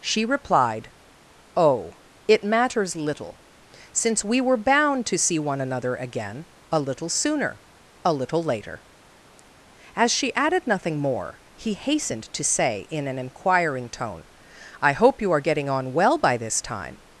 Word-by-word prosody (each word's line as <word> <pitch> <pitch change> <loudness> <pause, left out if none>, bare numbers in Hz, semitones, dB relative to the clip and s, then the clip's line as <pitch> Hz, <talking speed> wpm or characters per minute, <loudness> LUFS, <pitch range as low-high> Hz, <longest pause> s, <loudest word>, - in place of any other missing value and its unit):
She 220 0 +1
replied: 280 +3 +1 0.6
"Oh! - - +3 0.3
it 215 -1 +6
matters 225 -4 +1
little, 150 -2 -7 0.5
since 225 -3 +2
we 240 +5 +2
were 255 0 +3
bound 275 +1 +3
to 185 - -1
see 170 - +4
one 145 -3 -3
another 130 -1 -3
again 125 +3 -8 0.2
a 160 - +3
little 140 +2 -5
sooner 300 - 0 0.4
a 180 - +4
little 155 +2 -2
later!" 120 -11 -5 1.1
As 230 +3 +4
she 245 -2 +2
added 310 +9 +2
nothing 185 - -1
more, 140 -2 -4
he 220 -2 -5
hastened 270 - -3
to - - -4
say - - +1
in 150 -3 -5
an 130 0 -6
inquiring 135 -2 0
tone: - - -9 0.6
"I 145 - +5
hope 245 - +4
you 195 -4 0
are 150 0 +1
getting 150 -3 0
on 130 -1 -3
well 325 - +4
by 215 - +3
this 115 -2 -1
time?" - - -10
170 Hz, 155 wpm, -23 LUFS, -, 1.1 s, it